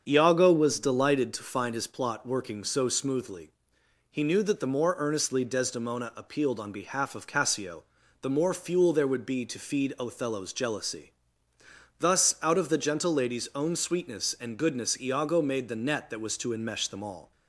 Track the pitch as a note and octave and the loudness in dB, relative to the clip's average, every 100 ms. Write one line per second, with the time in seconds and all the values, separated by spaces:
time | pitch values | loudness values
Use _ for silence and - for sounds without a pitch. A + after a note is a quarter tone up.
0 | - C#3+ E3 E3+ F3+ D#3+ D3+ - C#3 B2+ | 6 8 8 8 8 8 4 2 0 2
1 | C#3 C#3+ A2+ - - C3 A#2+ A#2 - - | 4 4 0 -4 -4 -2 -2 -4 -8 -4
2 | B2 G#2+ A#2+ B2+ A#2+ G#2 F#2+ C#3+ B2+ - | -4 -4 -4 -4 -4 -8 -4 0 0 0
3 | C#3 C3 - F#2 D#2 _ _ _ _ _ | -2 -4 -4 -14 -16 _ _ _ _ _
4 | _ - D3+ F#3+ G#3 G#3 C3 C3+ E3 F3 | _ -4 0 2 2 -2 0 0 0 0
5 | D3 D3+ - C3 A#2+ B2+ B2+ B2 A#2 A#2+ | -2 -2 0 0 0 -2 -2 -4 -6 -6
6 | A#2 A2 - - C#3+ A2 G#2 G2+ F2+ C3+ | -8 -12 -10 -2 -2 -2 -6 -10 -6 -4
7 | C3+ A2+ - C#3+ C#3 - F#2 E2 _ _ | -4 -6 -2 0 0 -2 -6 -12 _ _
8 | _ _ C3+ C#3 F3+ F3 - F3+ F3 D3+ | _ _ 0 2 2 0 0 4 6 4
9 | C#3 B2+ A2 C3 A#2 - - C#3+ C3+ - | 2 0 -2 -4 -4 -10 -4 -2 0 -2
10 | A#2+ - A#2+ G#2+ F#2 - B2 G2+ - D#2+ | -8 -4 -4 -4 -6 -4 -2 -2 -6 -8
11 | C#2+ _ _ _ _ _ - - - _ | -14 _ _ _ _ _ -20 -20 -20 _
12 | E3 F#3 - - D#3 F3 D#3 D#3 C#3+ D3+ | 2 4 4 2 2 2 2 0 0 0
13 | F3 D3+ B2 A#2+ - C#3 D#3 E3+ - F3 | 2 2 0 -2 -4 -4 -2 -2 -2 -2
14 | E3 G2+ - - A#2+ G#2+ D#3+ B2+ A2 - | -4 -6 -4 -4 -8 -2 0 0 -4 -4
15 | C3 C3+ D3+ E3+ C#3+ C3+ A#2+ A2+ B2+ C#3+ | -2 -2 2 2 2 -2 -2 -4 -2 -2
16 | - A2 A2 - B2 A2+ A2+ G#2 - G2 | -4 -8 -6 -4 -4 -4 -4 -4 -6 -6
17 | G#2 F2 - _ | -10 -10 -16 _